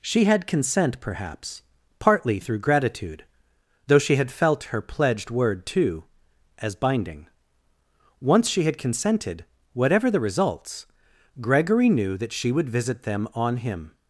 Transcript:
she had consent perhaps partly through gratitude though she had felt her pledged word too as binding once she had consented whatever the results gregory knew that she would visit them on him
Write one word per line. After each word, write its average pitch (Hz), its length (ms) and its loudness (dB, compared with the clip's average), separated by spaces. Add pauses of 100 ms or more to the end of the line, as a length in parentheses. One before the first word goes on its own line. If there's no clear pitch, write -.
she 220 240 2
had 208 220 2
consent 147 520 0
perhaps - 640 -10 (380)
partly 143 400 2
through 107 220 -4
gratitude 113 680 -2 (640)
though 143 120 8
she 143 160 4
had 131 160 -2
felt 156 340 0
her 110 160 -6
pledged 120 500 -2
word 117 340 0
too 92 400 0 (540)
as 104 160 -6
binding 90 520 -2 (920)
once 180 280 2
she 180 140 0
had 156 140 0
consented 123 680 -4 (280)
whatever 165 380 2
the 185 100 0
results 107 680 -4 (540)
gregory 170 480 4
knew 98 280 2
that 113 140 -6
she 123 200 -2
would 147 180 0
visit 123 340 -4
them 104 300 -4
on 120 240 -2
him 92 380 -8 (140)